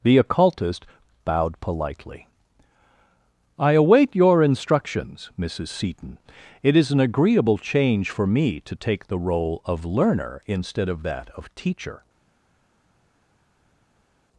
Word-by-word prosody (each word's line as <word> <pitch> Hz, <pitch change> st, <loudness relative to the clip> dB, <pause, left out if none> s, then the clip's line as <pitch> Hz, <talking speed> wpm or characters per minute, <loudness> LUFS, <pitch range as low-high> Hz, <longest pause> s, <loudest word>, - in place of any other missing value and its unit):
The 125 Hz, +3 st, +6 dB
occultist 130 Hz, -, +2 dB, 0.4 s
bowed 80 Hz, 0 st, -2 dB
politely." 80 Hz, -5 st, -8 dB, 1.3 s
I 145 Hz, +1 st, +3 dB
await 215 Hz, -, +6 dB
your 180 Hz, -2 st, +6 dB
instructions, 140 Hz, -4 st, -1 dB
Missus 85 Hz, -3 st, -7 dB
Seaton. 65 Hz, -, -8 dB, 0.5 s
It 140 Hz, +2 st, +4 dB
is 160 Hz, -4 st, +5 dB
an 140 Hz, -, +3 dB
agreeable 135 Hz, -, +3 dB
change 120 Hz, -10 st, 0 dB
for 105 Hz, -, -3 dB
me 115 Hz, -, 0 dB
to -, -, -12 dB
take -, -, -4 dB
the 90 Hz, -, -5 dB
role 85 Hz, -2 st, -3 dB
of 85 Hz, -2 st, -5 dB
learner 85 Hz, -, -1 dB
instead 95 Hz, 0 st, -4 dB
of 85 Hz, -3 st, -7 dB
that -, -, -7 dB
of -, -, -17 dB
teacher." 180 Hz, -1 st, -8 dB
110 Hz, 115 wpm, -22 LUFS, -, 1.3 s, The